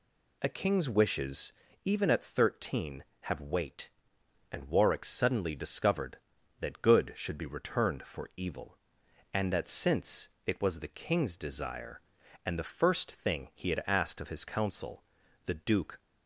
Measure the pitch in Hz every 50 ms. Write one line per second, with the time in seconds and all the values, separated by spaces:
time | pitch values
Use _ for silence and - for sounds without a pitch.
0 | _ _ _ _ _ _ _ _ - 139 - - - 190 202 196 160 131 101 104
1 | 107 101 - - 69 69 69 - - - _ _ _ _ - _ _ 190 202 202
2 | 202 165 123 - - - - - 117 107 - _ - - - 120 87 73 69 67
3 | - _ _ _ - - 87 73 73 71 78 90 80 67 _ - - - _ _
4 | _ _ _ _ _ _ _ _ _ _ - - 67 67 76 95 107 98 80 71
5 | - - - - 123 127 131 110 87 82 78 67 73 - - - - 104 98 -
6 | 67 65 - - _ _ _ _ _ _ _ _ 80 71 71 - - 113 117 104
7 | 82 - - - - - 85 76 82 71 71 71 - - - 120 117 98 73 -
8 | - - - - - - _ - 92 90 71 65 57 - - _ _ _ _ _
9 | _ _ _ - _ _ - 98 95 92 92 87 - - - - - 180 160 95
10 | - - - - - - _ _ _ - - - 101 95 80 78 - - _ -
11 | - - 165 175 151 98 87 - - 73 - - - 127 123 120 117 - - -
12 | _ _ _ _ _ - - - _ 92 87 82 80 - - - 165 180 180 -
13 | - - - - - 107 85 71 64 - _ - - 90 80 - - - 98 95
14 | 90 - - - 85 - 85 - - - - 110 107 101 - - - - 101 -
15 | _ _ _ _ _ _ _ _ _ - 87 78 _ - 110 101 - - - -
16 | _ _ _ _ _